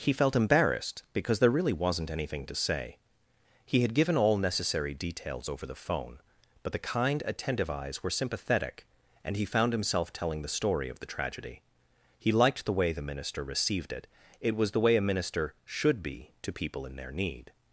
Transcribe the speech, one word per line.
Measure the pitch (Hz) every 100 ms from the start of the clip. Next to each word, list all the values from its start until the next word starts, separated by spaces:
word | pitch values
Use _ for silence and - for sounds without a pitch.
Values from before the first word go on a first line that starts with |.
He | -
felt | 135 139
embarrassed | 135 110 151 117 60 - - _
because | 101 - -
there | 120
really | 143 180
wasn't | 82 90 85 78
anything | 80 76 76 67
to |
say. | - - 76 60 - _ _ _ _ _ _
He | - 127
had | 120
given | 120 160 156
all | 107 104
necessary | 95 - 87 80 71
details | 71 85 - 78 64
over | - 71 65
the |
'phone, | 67 - 82 60 62 _ _ _ _
but | -
the | - -
kind, | 120 127 147
attentive | - - - 120 82
eyes | 73 69 -
were | 92 -
sympathetic, | 131 107 - 113 67 - _ _ _ _
and | -
he | 101
found | 101 113 120
himself | 117 101 92 85
telling | - 85 78
the | 73
story | - 107 82 64
of | -
the | -
tragedy. | - 67 - 62 - _ _ _ _ _ _
He | 113
liked | 110 127 -
the | -
way | 95 87
the | 78
minister | 71 71 65 -
received | 67 69 - 98 76
it. | 62 - _ - -
It | 120
was | 110 107
the | 113
way | 117
a | 113
minister | 98 92 87 85 76 _
should | - - 151 123
be | 76 67 64 _
to | -
people | - 78 69
in | 67
their | 65 64
need. | 71 95 62 - _ _